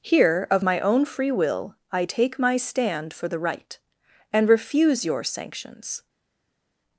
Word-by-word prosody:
Here, 185 - +4
of 195 0 +3
my 185 -2 +2
own 240 +9 +3
free 270 -1 -3
will, 200 -5 -2 0.2
I 180 -1 0
take 245 +8 -1
my 250 0 +2
stand 185 - -2
for 175 - -6
the 165 - -4
right, 170 0 -6 0.5
and 215 0 +3
refuse 265 +4 +4
your - - -2
sanctions! - - -7
220 Hz, 145 wpm, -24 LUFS, 180-260 Hz, 0.5 s, Here